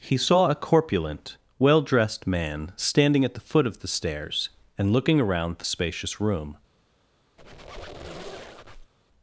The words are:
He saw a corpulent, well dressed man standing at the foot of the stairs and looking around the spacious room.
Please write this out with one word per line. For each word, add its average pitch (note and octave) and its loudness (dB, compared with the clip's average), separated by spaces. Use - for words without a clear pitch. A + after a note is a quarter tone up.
He C3+ 0
saw F3+ 4
a D3 2
corpulent, F#2 0
well D3 6
dressed A#2 0
man D#2+ -2
standing C#3+ 2
at B2+ -2
the - -14
foot D3+ 2
of - -8
the - -12
stairs D#2 -6
and G2+ 0
looking C#3 2
around E2+ -2
the - -10
spacious - -6
room. D#2+ -4